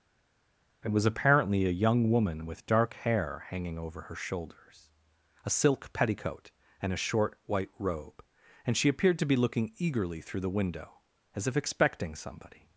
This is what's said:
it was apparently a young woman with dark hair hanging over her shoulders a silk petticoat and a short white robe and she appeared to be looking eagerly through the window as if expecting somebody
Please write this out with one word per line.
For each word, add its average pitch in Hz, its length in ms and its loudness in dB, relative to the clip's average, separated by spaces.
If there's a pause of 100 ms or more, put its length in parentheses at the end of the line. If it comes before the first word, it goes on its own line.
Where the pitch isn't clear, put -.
(840)
it 110 80 -2
was 104 140 4
apparently 110 600 4
a 92 40 4
young 110 420 4
woman 87 340 0
with 82 200 -10
dark 113 280 2
hair 82 540 -2
hanging 87 300 -6
over 80 240 -8
her 82 140 -12
shoulders - 760 -10 (520)
a - 60 -4
silk - 420 0
petticoat - 580 -2 (300)
and 95 120 -2
a 87 40 0
short 107 480 -2
white 98 340 -2
robe 82 440 -6 (440)
and 117 100 0
she 143 120 2
appeared 170 320 2
to 156 60 0
be 139 100 4
looking 117 420 0
eagerly 104 420 -2
through 98 200 -6
the 92 100 -2
window 90 520 -4 (340)
as 107 100 -4
if 127 100 -2
expecting 135 600 -2
somebody - 600 -16